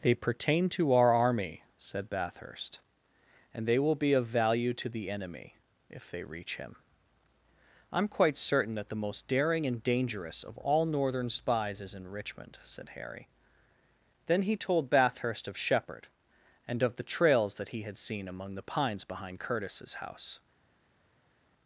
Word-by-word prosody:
"They 120 -1 +5
pertain 150 +10 +1
to 165 -6 +2
our 120 -1 +8
army," 120 -4 +2
said - - -6
Bathurst, - - -6 0.7
"and 115 +1 -6
they 120 +2 +5
will 155 +3 +3
be 145 -1 +3
of 125 -3 +3
value 115 +1 +2
to 125 - -4
the 110 -4 -6
enemy, 95 -4 -9 0.3
if - - -16
they - - -7
reach 85 +3 -8
him." - - -12 1.2
"I'm 185 +4 +1
quite 155 -8 +3
certain 115 -6 +3
that 105 0 -6
the 110 - -6
most 105 -1 -5
daring 150 +4 +2
and 120 -3 -3
dangerous 120 -9 0
of 110 - -10
all 155 +5 +2
northern 135 -5 0
spies 110 -4 -1
is 100 0 -7
in 95 -1 -12
Richmond," 105 +2 -10
said - - -10
Harry. - - -11 1.0
Then 175 +4 +4
he 215 +3 +1
told 170 -9 0
Bathurst 120 -4 +3
of - - -11
Shepard - - 0 0.6
and 120 0 -4
of 125 -4 +2
the - - -7
trails 100 -2 +4
that 100 - -7
he 115 -1 -7
had 105 -2 -10
seen 100 -4 -1
among 95 +2 -10
the 95 - -9
pines 130 - -2
behind 95 -1 -10
Curtis's - - -2
house. - - -6
120 Hz, 160 wpm, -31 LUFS, 105-135 Hz, 1.2 s, our